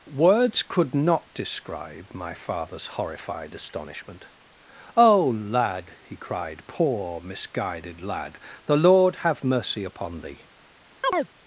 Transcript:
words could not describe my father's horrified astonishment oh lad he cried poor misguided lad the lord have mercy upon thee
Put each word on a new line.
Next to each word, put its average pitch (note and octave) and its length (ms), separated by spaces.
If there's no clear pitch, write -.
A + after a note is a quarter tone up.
words G3 580
could C#3+ 320
not D#3+ 400
describe D#2+ 800
my F2 180
father's - 640
horrified D#2+ 560
astonishment E2 760
oh G#3+ 300
lad G#2+ 680
he - 140
cried F2 480
poor G2 560
misguided E2+ 800
lad E2 380
the D3 120
lord F#3 400
have - 260
mercy B2+ 400
upon F2 380
thee C#2+ 200